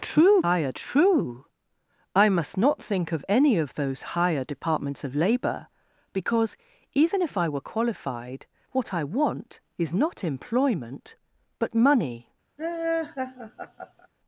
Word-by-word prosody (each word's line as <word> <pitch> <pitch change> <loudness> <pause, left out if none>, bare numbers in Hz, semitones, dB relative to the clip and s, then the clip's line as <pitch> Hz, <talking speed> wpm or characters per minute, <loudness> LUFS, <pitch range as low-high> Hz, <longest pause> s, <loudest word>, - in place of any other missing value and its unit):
"True 375 +5 +6
higher 165 - +1
true. 290 - +2 0.7
I 205 +2 +8
must 185 -2 -1
not 270 +9 +3
think 180 -6 -2
of 160 -4 -3
any 250 +4 +5
of 150 -5 -3
those 135 -2 -4
higher 170 -6 +1
departments 145 0 -3
of 135 -1 -6
labour, 200 +12 0 0.4
because, 225 +4 0 0.4
even 335 +7 +3
if 305 - -2
I 170 -1 +2
were 145 -2 -6
qualified, 135 - -4 0.3
what 260 -5 -2
I 170 -4 -1
want 245 - -2 0.2
is 165 -2 -2
not 290 - 0
employment, 165 - -2 0.4
but - - -2
money. 225 - +2
180 Hz, 120 wpm, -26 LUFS, -, 0.7 s, I